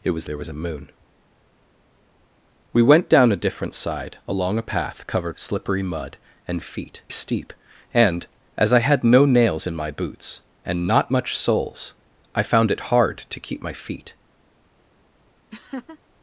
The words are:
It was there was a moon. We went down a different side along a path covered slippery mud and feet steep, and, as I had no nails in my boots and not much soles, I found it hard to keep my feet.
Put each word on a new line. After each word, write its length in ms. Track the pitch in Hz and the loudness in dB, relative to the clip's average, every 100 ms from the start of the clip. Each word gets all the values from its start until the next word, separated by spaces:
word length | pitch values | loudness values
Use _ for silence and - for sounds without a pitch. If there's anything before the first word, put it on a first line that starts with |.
It 80 | 95 | -2
was 180 | 82 | -2
there 140 | 76 73 | -4 -8
was 100 | 73 | -8
a 60 | |
moon. 360 | 76 85 76 71 _ _ _ _ _ _ _ _ _ _ _ _ _ _ _ _ _ _ | -6 -6 -8 -12 _ _ _ _ _ _ _ _ _ _ _ _ _ _ _ _ _ _
We 100 | 120 | 4
went 260 | 117 156 - | 6 6 6
down 240 | 151 123 | 4 6
a 40 | 98 | 2
different 380 | 101 - 92 | -2 -4 -6
side 440 | - 85 76 67 - - | -4 -4 -6 -8 -14 -6
along 320 | 95 92 110 | -2 0 -2
a 100 | 110 | -2
path 380 | 90 76 - - | -4 -4 -8 -4
covered 300 | 95 85 | -4 -4
slippery 480 | 78 - 101 - 98 | -6 -4 -4 -2 -2
mud 340 | 95 82 69 - _ _ - | -2 -6 -8 -14 _ _ -8
and 140 | 87 | -8
feet 420 | - - - - _ | -6 -10 -12 -16 _
steep, 440 | - - 110 76 - _ - _ | -4 -2 -4 -4 -20 _ -20 _
and, 340 | 120 107 85 - _ _ - | 2 2 2 -8 _ _ -2
as 160 | 107 | 2
I 60 | 120 | 4
had 240 | 117 143 | 4 2
no 220 | 117 123 | 6 6
nails 420 | 143 123 113 80 90 | 6 4 4 0 -4
in 80 | |
my 160 | 82 76 | -4 -6
boots 500 | 73 82 - - - _ _ | -6 -8 -6 -8 -8 _ _
and 240 | - 87 87 | -6 -2 2
not 240 | 120 - | 2 2
much 260 | 131 - - | -2 -2 -2
soles, 580 | - 107 62 - - _ _ _ _ | 0 0 -2 -8 -14 _ _ _ _
I 80 | - | -4
found 280 | 107 117 110 | 2 2 2
it 180 | - - | 0 0
hard 360 | 120 104 82 - | 2 2 -2 -12
to 120 | - | -12
keep 220 | - - | -8 -8
my 100 | 87 | -8
feet. 420 | 78 - 90 - _ _ _ _ _ _ _ _ _ _ _ _ _ _ 214 - 262 - 320 _ _ | -10 -10 -10 -12 _ _ _ _ _ _ _ _ _ _ _ _ _ _ -20 -12 -14 -14 -20 _ _